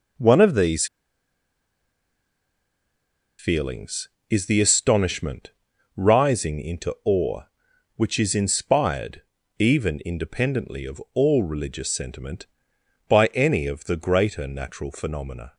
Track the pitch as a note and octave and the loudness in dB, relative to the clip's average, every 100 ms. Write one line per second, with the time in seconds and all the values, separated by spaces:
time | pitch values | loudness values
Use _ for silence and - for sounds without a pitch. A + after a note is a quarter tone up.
0 | _ _ A2+ C3+ G#3 A#2+ F2 E2 - _ | _ _ 6 8 6 6 2 0 -4 _
1 | _ _ _ _ _ _ _ _ _ _ | _ _ _ _ _ _ _ _ _ _
2 | _ _ _ _ _ _ _ _ _ _ | _ _ _ _ _ _ _ _ _ _
3 | _ _ _ _ - D#2+ C2+ A#1 - - | _ _ _ _ -2 -2 -2 -8 -10 -12
4 | - _ _ A2 - G#2+ G#2 - - G#2+ | -12 _ _ -4 2 2 4 2 4 2
5 | F#2 - D#2 B1+ - _ _ _ _ - | 2 -4 -8 -8 -16 _ _ _ _ 0
6 | F#2+ A#2 C#3+ A#2+ D#2+ D2+ D#2 E2+ - - | 4 4 4 0 -2 -6 -6 -6 -6 -4
7 | A2 F#2+ C#2 G1+ - _ _ _ _ - | 0 2 0 -6 -14 _ _ _ _ -4
8 | A2 - G#2 G#2+ G2 - - C#3 A2+ C#2 | -2 0 0 0 0 -4 0 0 0 -4
9 | A1 - _ _ _ _ A2 D3 G2 D2 | -8 -14 _ _ _ _ 2 2 0 -4
10 | - E2+ D#2+ - C3 B2+ - C2+ C2+ - | -6 -6 -6 -4 -4 -4 -6 -10 -10 -12
11 | - B2+ C#3+ C#3 F2 D2+ C#2+ C2+ C2 - | -6 0 2 2 0 -4 -6 -8 -8 -6
12 | C2 - B1+ D2+ - _ _ _ _ _ | -8 -10 -10 -12 -14 _ _ _ _ _
13 | _ G#2+ A2 - D3 G#2 C#2+ C#2+ - F2 | _ 4 4 2 0 0 -2 -6 -6 -4
14 | F#2 F2+ G#2+ - C#2 C#2 C2+ - C#2+ - | 2 2 2 -2 -8 -8 -10 -10 -12 -8
15 | D#2+ D2+ C2+ B1 A1+ | -8 -6 -8 -12 -16